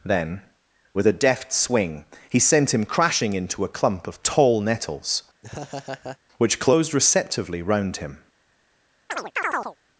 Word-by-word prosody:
Then, 90 -1 -3 0.5
with 100 +2 -1
a 110 - +5
deft 130 -1 0
swing 85 - 0 0.2
he 125 - +1
sent 145 +1 +5
him 110 -4 0
crashing 170 - +1
into 90 -1 -4
a - - -5
clump 90 -4 -2
of - - -12
tall 125 -8 +3
nettles, 115 +2 -3 1.1
which - - +2
closed 160 -1 +2
receptively 135 - +2
round 100 0 -2
him. - - -13
110 Hz, 120 wpm, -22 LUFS, 95-135 Hz, 1.1 s, a